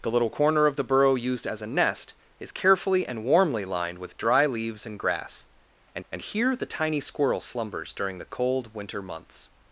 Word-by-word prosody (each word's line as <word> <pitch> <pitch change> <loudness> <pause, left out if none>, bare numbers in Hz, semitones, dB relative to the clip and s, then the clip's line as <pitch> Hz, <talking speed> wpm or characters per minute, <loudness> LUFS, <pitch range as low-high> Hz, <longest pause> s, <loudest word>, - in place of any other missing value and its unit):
The 115 - -3
little 120 -1 +2
corner 150 +1 +4
of 150 -2 +2
the 140 - +1
burrow 135 +1 +5
used 125 -1 -3
as 110 - -4
a 105 - -7
nest - - 0 0.2
is - - -9
carefully 190 0 +3
and 115 -3 -7
warmly 135 - +3
lined 90 -1 -4
with 90 - -11
dry 130 +6 +4
leaves 115 -4 -5
and 105 -2 -9
grass, - - -3 0.5
and - - -8
and - - -8
here 250 +5 0
the - - -5
tiny 155 -2 -1
squirrel 140 0 0
slumbers 115 -4 -4
during 95 -2 -4
the - - -11
cold 125 -2 -2
winter 100 -1 -7
months. 80 -3 -11
125 Hz, 200 wpm, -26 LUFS, 105-150 Hz, 0.5 s, burrow